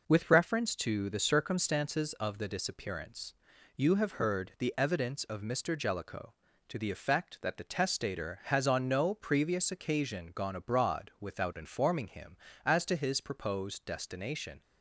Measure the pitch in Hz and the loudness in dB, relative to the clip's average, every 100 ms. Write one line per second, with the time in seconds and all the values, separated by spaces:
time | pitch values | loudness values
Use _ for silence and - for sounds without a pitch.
0 | - 160 - 160 - 226 233 - - 107 | 4 4 8 6 8 0 0 -2 0 2
1 | 98 101 - 147 - 185 - 151 147 156 | 0 0 4 2 2 -2 0 0 0 -2
2 | 156 - 107 101 104 95 - - - 85 | -2 -2 -4 -2 -6 -4 -6 -8 -6 -6
3 | - - - _ _ - - - 139 196 | -8 -12 -14 _ _ -20 -18 2 4 4
4 | 208 - 110 98 95 - 123 - 143 170 | 2 0 0 0 -4 -2 -2 0 0 2
5 | 123 143 - 110 104 127 - 160 113 90 | -2 -4 -6 -6 -4 -4 -2 0 0 0
6 | - - - _ _ _ _ 110 107 90 | -4 -10 -12 _ _ _ _ -4 -4 -2
7 | - 147 - - 92 - - - 185 - | 2 2 0 -6 -6 -6 -8 0 0 0
8 | 113 90 80 95 - 139 135 131 127 131 | -2 -2 -6 -8 0 2 4 2 2 2
9 | 170 214 - 143 156 180 - 185 - 151 | 2 -2 0 2 2 0 -2 -4 -2 0
10 | 135 98 101 98 98 92 - 127 113 78 | 0 -4 -8 -4 -4 -4 0 2 4 0
11 | 107 _ 101 - 92 85 82 - 143 175 | -6 _ -10 -2 -2 -2 -10 0 2 2
12 | 101 - - 87 - - 135 165 - 170 | -4 -10 -16 -18 -20 -6 2 2 2 0
13 | 135 139 - - 107 98 98 - - 82 | 0 -2 -6 -6 -2 -2 -4 -8 -8 -6
14 | - 90 104 156 - 71 _ _ | -6 -6 -6 -6 -8 -12 _ _